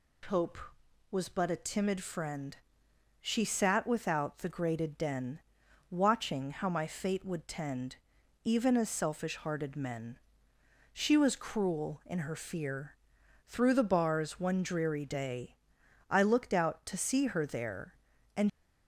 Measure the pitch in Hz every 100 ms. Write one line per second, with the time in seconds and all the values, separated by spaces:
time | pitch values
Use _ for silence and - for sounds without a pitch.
0 | _ _ - 196 170 - - - _ _
1 | _ 190 175 - 175 170 - 214 202 190
2 | - - 151 143 139 - _ _ _ _
3 | _ _ - - 208 - 196 208 - 233
4 | - 156 147 - 180 - 170 160 160 147
5 | 156 131 127 151 _ _ _ - _ 175
6 | 202 226 - 139 139 - 190 170 160 -
7 | 190 190 190 175 - - 147 127 127 -
8 | _ _ _ _ 226 233 254 247 220 -
9 | 160 151 160 - 160 151 143 143 131 117
10 | 117 123 _ _ _ _ _ _ _ -
11 | - 302 277 - - 226 190 156 156 147
12 | - 180 147 156 - 175 143 135 147 -
13 | _ _ _ - _ - 247 262 208 180
14 | 160 160 151 - 180 185 175 175 160 151
15 | 139 143 135 123 120 _ _ _ _ _
16 | _ 190 202 240 - 190 165 - - 185
17 | - 262 269 180 147 123 117 95 - _
18 | _ _ _ - 208 _ _ _